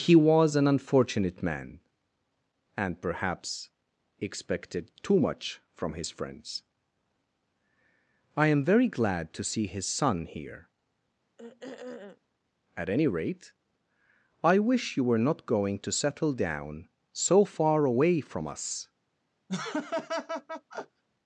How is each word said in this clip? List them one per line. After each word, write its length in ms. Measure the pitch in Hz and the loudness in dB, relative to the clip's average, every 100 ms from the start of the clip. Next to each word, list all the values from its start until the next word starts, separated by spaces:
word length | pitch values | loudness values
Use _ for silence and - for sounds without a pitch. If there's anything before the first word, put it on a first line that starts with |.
"He 100 | - | 8
was 400 | 170 151 160 160 | 8 8 6 4
an 120 | 147 143 | 4 2
unfortunate 760 | 139 - 135 123 113 90 90 | 2 2 2 4 0 -2 -2
man, 360 | 90 73 64 - _ _ _ _ _ _ _ _ _ | -4 -4 -10 -18 _ _ _ _ _ _ _ _ _
and 280 | - 98 82 | -6 -4 -4
perhaps 680 | 90 82 95 87 - - - _ _ _ _ _ | -6 -2 -4 -4 -8 -12 -14 _ _ _ _ _
expected 720 | 101 - - 90 - 90 80 _ | -10 -8 -6 -6 -4 -10 -10 _
too 180 | - 196 | 0 2
much 400 | 98 71 - - _ | 2 -2 -10 -12 _
from 180 | - 82 | -8 -8
his 180 | 76 80 | -6 -12
friends." 520 | - 67 67 - - _ _ _ _ _ _ _ _ _ _ _ _ _ _ _ _ _ | -10 -12 -12 -14 -14 _ _ _ _ _ _ _ _ _ _ _ _ _ _ _ _ _
"I 120 | - 151 | 0 2
am 180 | 147 | 4
very 240 | 135 220 247 | 4 4 4
glad 460 | - 110 87 80 | 0 0 0 -6
to 100 | - | -8
see 220 | 101 - 98 | -6 -4 -4
his 200 | 95 - | -4 -6
son 380 | - 143 90 | 0 0 0
here, 460 | 80 82 67 58 - _ _ _ _ _ _ _ 233 247 262 247 254 247 202 - _ _ _ _ _ - | -6 -12 -14 -16 -20 _ _ _ _ _ _ _ -20 -18 -16 -14 -14 -14 -16 -20 _ _ _ _ _ -8
at 100 | 85 | -2
any 200 | 110 156 | 0 0
rate. 440 | 85 101 180 - _ _ _ _ _ _ _ _ _ | 0 -4 -8 -14 _ _ _ _ _ _ _ _ _
I 160 | 160 190 | 4 4
wish 360 | 214 254 - - | 4 0 0 0
you 80 | |
were 140 | 123 113 | 2 4
not 300 | 123 170 - | 2 0 0
going 320 | 113 101 101 | 0 2 -2
to 200 | - - | -4 -2
settle 340 | 147 - 156 | -2 0 -2
down 540 | 123 90 76 73 76 87 _ _ | 0 -2 -2 -8 -12 -14 _ _
so 340 | - - 185 196 | -6 4 4 4
far 380 | - 156 156 | 2 2 4
away 360 | 143 120 165 170 | 2 4 4 2
from 260 | - 87 78 | -2 -8 -8
us." 420 | - - - - _ _ _ _ _ _ 185 453 311 - 330 - 330 - 320 - 320 _ - - _ _ _ | -8 -10 -10 -12 _ _ _ _ _ _ -8 -4 -6 -4 -8 -4 -8 -6 -10 -10 -14 _ -14 -14 _ _ _